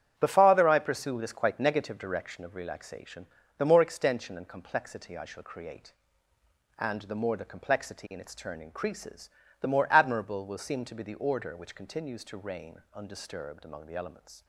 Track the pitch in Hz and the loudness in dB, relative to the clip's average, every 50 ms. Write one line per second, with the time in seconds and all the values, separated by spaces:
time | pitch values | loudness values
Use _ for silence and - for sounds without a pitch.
0 | _ _ _ _ - - - 196 196 196 190 185 175 160 156 147 147 - 131 - | _ _ _ _ 0 4 8 10 10 10 10 8 8 8 6 4 4 0 -6 -4
1 | - 143 127 117 113 110 - - - 110 - - 123 147 151 151 - - 110 101 | -4 -6 -4 -4 -4 -6 -4 0 0 0 2 4 2 4 4 2 -2 -2 -10 -8
2 | - 95 90 85 - - - - 90 85 98 92 87 85 78 - - - - - | -6 -4 -4 -4 -4 -6 -14 -12 -12 -12 -10 -10 -8 -8 -10 -10 -12 -14 -14 -14
3 | - - - 104 90 _ _ _ _ _ _ - 143 147 165 170 160 160 - - | -14 -16 -16 -16 -16 _ _ _ _ _ _ -2 6 8 8 8 8 4 0 0
4 | - 139 123 113 - - 98 87 90 - - 92 87 - - 123 - - - 101 | 2 2 2 0 -6 -10 -10 -12 -12 -12 -14 -16 -14 -4 -4 -4 -4 -4 -14 -14
5 | - - 87 80 78 - - - - - - 95 82 80 69 - _ - _ _ | -14 -12 -10 -10 -10 -12 -12 -16 -16 -14 -14 -12 -12 -12 -14 -16 _ -20 _ _
6 | _ _ _ _ _ _ _ _ _ _ _ _ _ _ _ - 107 110 104 104 | _ _ _ _ _ _ _ _ _ _ _ _ _ _ _ -4 -4 -2 -2 -4
7 | 101 98 110 107 113 117 113 95 95 - - 95 - - 135 131 - - - - | -6 -6 -4 -2 0 0 -2 -2 -6 -12 -14 -14 0 2 2 2 2 -10 -14 -14
8 | - 104 98 87 95 - - - - 101 87 80 78 80 - - - 214 185 - | -14 -14 -12 -12 -12 -14 -16 -12 -10 -10 -10 -8 -12 -14 -8 -4 -4 -4 -4 -6
9 | - - - - - - _ _ _ _ _ _ - 131 135 139 139 - 151 156 | -12 -14 -16 -16 -20 -20 _ _ _ _ _ _ -2 2 2 2 4 8 8 8
10 | 151 131 120 110 101 104 104 98 98 98 101 95 - - 147 127 120 - 117 110 | 8 8 2 -2 -2 -4 -6 -6 -4 -6 -8 -8 -4 -4 -4 -4 -4 -8 -10 -10
11 | 104 104 107 - - 139 139 120 101 82 80 87 87 - - - 98 - - 156 | -8 -10 -8 -4 -2 -2 -2 -2 -4 -8 -10 -10 -12 -14 -14 -16 -16 -10 -10 -8
12 | 165 139 120 107 - - - 98 90 101 92 85 80 82 85 87 _ _ _ 104 | -8 -8 -10 -10 -12 -12 -12 -10 -8 -8 -8 -8 -10 -14 -18 -20 _ _ _ -14
13 | 104 92 98 - - - - 87 73 71 76 85 - 80 76 76 78 78 85 87 | -12 -12 -12 -14 -12 -10 -10 -10 -8 -10 -12 -14 -14 -14 -14 -14 -14 -8 -8 -8
14 | 87 90 73 - _ - - - _ | -8 -8 -12 -16 _ -20 -20 -20 _